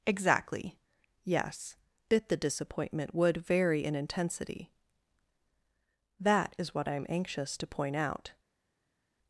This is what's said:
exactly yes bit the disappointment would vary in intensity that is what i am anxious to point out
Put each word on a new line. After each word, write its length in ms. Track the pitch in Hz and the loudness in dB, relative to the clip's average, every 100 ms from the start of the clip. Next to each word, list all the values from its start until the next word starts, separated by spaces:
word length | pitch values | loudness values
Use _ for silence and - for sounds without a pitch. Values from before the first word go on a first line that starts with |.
| - | 0
exactly 720 | 196 185 143 - - - - _ _ _ _ | 2 4 4 2 -8 -8 -12 _ _ _ _
yes 520 | - 170 - - - - _ _ _ | -2 0 0 -8 -14 -16 _ _ _
bit 200 | 220 - | 2 2
the 80 | 165 | 0
disappointment 760 | 147 - 151 - 151 156 143 | 0 -2 -6 -6 -4 -4 -4
would 240 | 165 175 165 | 2 2 2
vary 440 | - 180 180 151 | 0 2 4 2
in 180 | - 147 | 0 -2
intensity 760 | 175 196 170 - - - 170 _ _ _ _ _ _ _ _ _ _ _ _ _ _ _ | -2 -2 -2 -4 -8 -10 -12 _ _ _ _ _ _ _ _ _ _ _ _ _ _ _
that 340 | 196 208 - - | 4 4 2 -4
is 160 | 170 | -4
what 140 | 147 147 | -2 -2
i 80 | |
am 120 | 143 - | -4 -2
anxious 480 | 170 180 - 139 - | -2 -2 -4 -4 -6
to 100 | 156 | -8
point 300 | - 143 143 | -4 -2 0
out 380 | 151 - - - _ _ _ _ _ _ _ _ | -2 -4 -10 -20 _ _ _ _ _ _ _ _